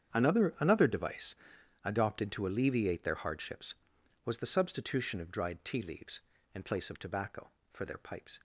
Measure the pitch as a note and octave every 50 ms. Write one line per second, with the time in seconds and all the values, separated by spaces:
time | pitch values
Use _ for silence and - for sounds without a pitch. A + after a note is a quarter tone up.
0 | _ _ - A#2 B2 C#3+ F#3 A#3 G#3 E3 - - D3 E3 G#3+ G#3+ F3+ A#2+ - G2+
1 | F#2 D2+ - - - - - _ - - - - - _ _ _ - G2 G#2+ A2+
2 | A2 G#2+ - - A2 G2+ - - G2+ F#2 G2 A2+ C3 C3+ B2+ A#2+ G#2+ F#2 F2 E2
3 | - D#2+ D#2 - - E2 D#2 C#2+ - - - - - - - _ _ _ _ _
4 | _ _ _ _ _ A#2+ A2+ - - - - F#3+ F#3 - - - A#2 - - C3
5 | A#2 - - F#2 E2+ E2+ - G#2 F2 F2 F2 - _ - - B2+ G2 E2 D2+ -
6 | - - - - _ _ _ _ _ _ _ F#2+ F#2 - G#2+ F#2+ - - - -
7 | - F2+ G2+ G2 G2 G2 - - - - _ _ _ _ - - G2 - - -
8 | _ - - E2+ _ - - -